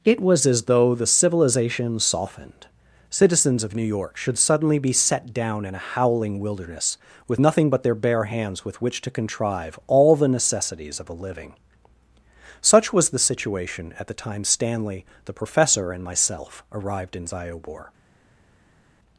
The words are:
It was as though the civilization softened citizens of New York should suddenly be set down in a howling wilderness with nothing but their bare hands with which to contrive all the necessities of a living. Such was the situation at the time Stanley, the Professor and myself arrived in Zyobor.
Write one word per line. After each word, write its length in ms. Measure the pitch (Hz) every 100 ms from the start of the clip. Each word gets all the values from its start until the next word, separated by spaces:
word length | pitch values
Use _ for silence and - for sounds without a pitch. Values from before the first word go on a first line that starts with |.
It 160 | 220 233
was 280 | 185 175 139
as 160 | 120
though 320 | - 123 123
the 120 | 120 113
civilization 920 | - 175 170 143 123 117 - 120 113
softened 680 | - 85 95 - - - - _ _ _ _
citizens 500 | - 196 170 147 123
of 140 | 110
New 100 | 110
York 300 | 110 101 90
should 240 | - - 117
suddenly 400 | - 156 156 147
be 140 | 135
set 400 | 123 - 135 -
down 320 | 117 113 107
in 100 | 98
a 100 | 95
howling 540 | - - 123 120 107 98
wilderness 580 | 104 101 85 78 - - _ - -
with 140 | 117
nothing 320 | 151 170 151
but 120 | 131
their 120 | 123
bare 300 | 110 120 117
hands 400 | 107 113 107 92
with 180 | 104 -
which 180 | 120 -
to 80 | 131
contrive 680 | - 110 - 107 92 80 - -
all 280 | 131 147
the 140 | 151 143
necessities 720 | 123 - 104 - 78 76 -
of 80 | 82
a 60 |
living. 400 | 82 95 80 76 _ _ _ _ _ _ _ _ _ - -
Such 320 | - 214 220
was 160 | 196 151
the 100 | 131
situation 760 | - 131 113 95 87 - 85 -
at 100 | 98
the 40 |
time 320 | - 113 104
Stanley, 600 | 98 - 117 117 107 95 - _
the 80 | -
Professor 580 | - 110 - 156 - 90
and 140 | 90
myself 580 | 90 87 - 78 69 - _
arrived 460 | 104 98 98 92 95
in 80 |
Zyobor. 600 | 85 92 87 85 78 73 - _ _ _ _ _ _ _ _ _ _ _ _